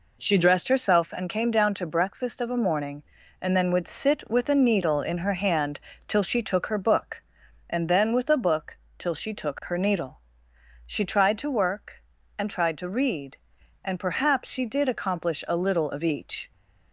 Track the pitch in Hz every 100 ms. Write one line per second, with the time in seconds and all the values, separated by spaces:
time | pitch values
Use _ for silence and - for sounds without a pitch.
0 | _ _ - 196 175 180 - 262 - 175
1 | 165 - 185 214 233 220 208 196 170 165
2 | 190 - 247 - 240 247 208 151 143 143
3 | - _ - _ 185 185 180 180 175 -
4 | 269 294 - 240 247 285 247 214 165 147
5 | 139 175 190 180 196 165 147 147 - -
6 | - 214 190 247 220 185 - 214 190 180
7 | _ - _ _ - - - 170 165 180
8 | 220 240 247 302 185 156 - - _ -
9 | 180 160 220 214 156 - - 175 196 196
10 | 131 - _ _ _ _ - - - -
11 | 196 208 196 214 294 254 180 202 - -
12 | _ _ _ - 202 - 170 160 180 214
13 | 277 165 139 - _ _ - _ - 185
14 | 185 - 285 277 - - 240 277 269 233
15 | 196 175 170 151 - 175 185 175 151 143
16 | 165 143 - - - _ _ _ _